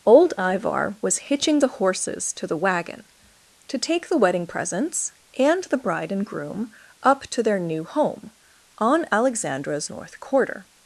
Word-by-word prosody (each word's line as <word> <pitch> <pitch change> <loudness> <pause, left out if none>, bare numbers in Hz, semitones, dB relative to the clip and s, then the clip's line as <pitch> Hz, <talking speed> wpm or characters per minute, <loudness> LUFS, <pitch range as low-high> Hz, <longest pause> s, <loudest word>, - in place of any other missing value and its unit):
Old 350 +1 +9
Ivar 185 +1 -1
was 185 - +3
hitching 295 +1 +2
the 270 - +5
horses 190 -8 -1
to 185 - -8
the 160 - -2
wagon 175 0 -1 0.6
to 275 - -4
take 330 +7 -1
the 355 - +2
wedding 180 - +3
presents 300 - -2 0.3
and 320 +8 +4
the 290 -3 0
bride 175 -7 -3
and 195 +1 -2
groom 220 +3 -8 0.3
up 270 +1 +5
to 235 - -1
their 210 -4 +2
new 160 -2 -4
home, 295 - -2 0.5
on 315 +1 +3
Alexandra's 155 - 0
north - - -14
quarter. - - -1
210 Hz, 155 wpm, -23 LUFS, 180-285 Hz, 0.6 s, Old